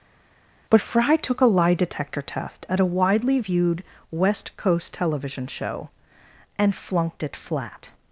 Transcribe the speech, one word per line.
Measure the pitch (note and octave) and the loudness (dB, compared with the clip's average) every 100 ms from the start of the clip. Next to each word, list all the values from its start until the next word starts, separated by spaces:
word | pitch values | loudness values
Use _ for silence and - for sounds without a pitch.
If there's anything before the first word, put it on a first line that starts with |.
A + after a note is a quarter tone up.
| _ _ _ _ _ _ _ | _ _ _ _ _ _ _
But | A3 | 4
Fry | - A#3 A#3+ D#4 | 4 0 2 2
took | - B3 | 0 2
a | B3 | 4
lie | F#3 F3 | 6 4
detector | F3 F3 - - - | 2 0 -2 -6 -6
test | - - - - - | -6 -8 -8 -12 -4
at | F#3 | 0
a | F#3 | 0
widely | F3+ F#3 G#3+ B3 C4+ | 2 2 2 2 0
viewed | G#3 F3 F3 E3+ - - _ | 2 2 2 0 -6 -20 _
West | E3 F#3 G#3 - - | 0 0 0 -6 -4
Coast | G3 E3+ - | 0 0 -2
television | - F3 D3 C#3 - B2+ | -4 -2 -2 -4 -6 -6
show | - G#2 A2+ D3+ _ _ _ - - _ - | -6 -6 -6 -10 _ _ _ -20 -20 _ 0
and | G3+ | 0
flunked | - - F3+ E3 _ | 0 -2 0 0 _
it | D3 | -8
flat. | - - D3+ A#2 - - _ _ | -8 -6 -6 -6 -12 -16 _ _